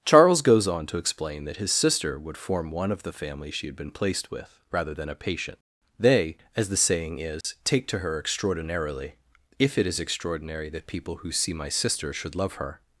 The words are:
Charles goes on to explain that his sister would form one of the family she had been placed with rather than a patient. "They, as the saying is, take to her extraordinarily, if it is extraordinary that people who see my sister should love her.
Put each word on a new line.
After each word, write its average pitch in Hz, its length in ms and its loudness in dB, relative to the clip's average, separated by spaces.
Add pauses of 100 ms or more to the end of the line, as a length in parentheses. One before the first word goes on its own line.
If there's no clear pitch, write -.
Charles 165 360 10
goes 110 260 8
on 85 200 -2
to - 100 -4
explain 76 480 -6
that 73 120 -8
his 101 140 -2
sister 80 480 2
would 78 180 -10
form 85 340 -2
one 87 200 -2
of 95 120 -4
the 85 100 -6
family 73 380 -8
she - 160 -8
had 69 80 -10
been 73 160 -8
placed - 400 -2
with - 260 -12 (140)
rather 80 220 -2
than 76 160 -6
a 73 60 -8
patient. - 440 -6 (400)
"They, 110 380 4 (180)
as 107 140 0
the 98 80 0
saying 82 420 0
is, 80 340 -6 (100)
take 131 260 0
to 104 100 -2
her 80 180 -2
extraordinarily, 80 1000 -4 (420)
if 135 180 4
it 104 80 2
is 87 140 -2
extraordinary 78 720 -6
that 80 160 -10
people 85 300 -8
who 85 140 -8
see - 220 -2
my 76 160 -6
sister - 440 -2
should 76 200 -8
love 92 220 -4
her. 69 260 -10 (180)